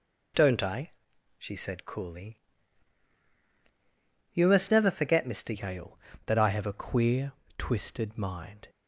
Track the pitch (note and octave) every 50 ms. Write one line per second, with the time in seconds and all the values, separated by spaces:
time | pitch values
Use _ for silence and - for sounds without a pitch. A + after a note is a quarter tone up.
0 | _ _ _ _ _ _ _ - D#3 C#3 B2 G2+ G2+ F#2 F#2+ A#2 D#3 - _ _
1 | _ _ _ _ _ _ _ _ - - G#2 - - - F#2+ F2+ _ - - A2+
2 | F#2+ F2 E2+ F2 F#2+ A2 A2+ _ _ _ _ _ _ _ _ _ _ _ _ _
3 | _ _ _ _ _ _ _ _ _ _ _ _ _ _ _ _ _ _ _ _
4 | _ _ _ _ _ _ _ E3+ E3+ F#3 G3 F#3 - - A3 A3 G#3+ G3 - -
5 | D3+ - E3 D#3+ - C3 G#2 - - - A2 G2 - F#2+ F#2 F2+ - - - _
6 | _ - - - _ - A2 A2 G#2+ G2+ G2 G#2 G2 G#2+ F#2+ - - - - B2
7 | A#2 A#2 A#2+ C3 C#3 C#3 - _ _ _ _ - - - A#2+ G#2 - - - -
8 | A2+ G#2 - - G#2 F#2+ F#2+ F2 E2+ F2+ G#2 G#2 - - _ _ _